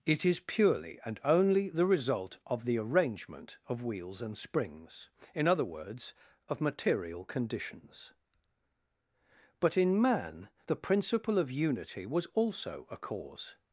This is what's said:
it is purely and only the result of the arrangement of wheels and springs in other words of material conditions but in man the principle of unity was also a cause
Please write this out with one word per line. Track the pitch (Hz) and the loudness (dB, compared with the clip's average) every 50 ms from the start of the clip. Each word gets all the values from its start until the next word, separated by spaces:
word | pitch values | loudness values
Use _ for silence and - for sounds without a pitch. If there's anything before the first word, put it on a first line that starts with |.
| _ | _
it | - 156 156 - | 2 2 4 4
is | 180 175 - | 2 2 2
purely | _ - - - 214 190 123 80 82 82 - - - | _ -4 2 6 6 6 6 4 -2 -8 -12 -8 -8
and | 117 110 - - | -8 -6 -2 2
only | 139 160 180 190 196 196 196 202 190 | 4 6 6 6 6 4 4 2 0
the | 170 160 175 | 0 2 4
result | 190 196 156 120 127 127 101 95 95 - - _ | 4 4 2 2 0 0 0 -2 -8 -12 -18 _
of | - 127 113 113 | -4 -4 -2 0
the | 123 120 | 0 0
arrangement | 113 107 113 139 185 175 127 107 92 - - 78 69 - - - - _ | 2 0 4 4 4 4 4 -2 -6 -10 -12 -14 -14 -14 -16 -18 -20 _
of | - 123 120 120 | -8 -6 -4 -4
wheels | 120 107 92 87 90 98 95 | -4 -4 -4 -6 -10 -8 -8
and | 120 110 107 | -8 -8 -8
springs | - - - - 156 117 80 73 78 80 - - - - _ _ _ - - _ | -10 -12 -4 -2 -2 -2 -2 -8 -16 -18 -18 -18 -20 -20 _ _ _ -20 -10 _
in | 165 151 | 0 2
other | 165 185 165 127 | 2 2 2 0
words | 92 80 78 82 95 117 127 - - - _ - _ _ _ _ - | -4 -4 -10 -8 -10 -10 -12 -14 -16 -18 _ -20 _ _ _ _ -8
of | 139 - | -4 -2
material | 151 147 139 - - 214 139 104 87 85 85 87 95 | -2 -2 -2 0 0 2 2 2 0 -4 -8 -8 -10
conditions | - - 131 120 110 123 107 - - - - - - - - - - _ _ _ _ _ _ _ _ _ _ _ _ _ _ _ _ _ _ _ _ _ _ _ _ _ - _ _ _ _ | -6 -4 -4 -2 -2 -4 -6 -6 -10 -12 -16 -20 -20 -20 -20 -20 -20 _ _ _ _ _ _ _ _ _ _ _ _ _ _ _ _ _ _ _ _ _ _ _ _ _ -20 _ _ _ _
but | - 165 - | 2 4 4
in | 190 185 185 190 208 | 4 4 4 4 4
man | 233 262 240 151 90 80 78 82 98 - _ _ _ | 4 4 4 2 0 -6 -10 -12 -16 -16 _ _ _
the | - 165 | -4 -4
principle | - - - 190 202 190 - 233 220 - 226 214 | -4 2 2 2 2 2 0 -2 -2 0 2 2
of | 190 160 127 | 2 0 0
unity | 127 143 156 160 131 101 113 - - 104 90 | -2 0 0 0 0 -2 -4 -8 -10 -10 -8
was | 107 139 175 170 | -2 -2 -2 -4
also | - _ 220 226 226 185 - - 92 80 71 - _ | 0 _ 0 0 0 -2 -4 -8 -8 -8 -8 -10 _
a | 117 | -12
cause | - - - 113 98 73 71 73 - - - - _ _ _ | -12 -8 -8 -6 -8 -8 -10 -12 -14 -14 -16 -16 _ _ _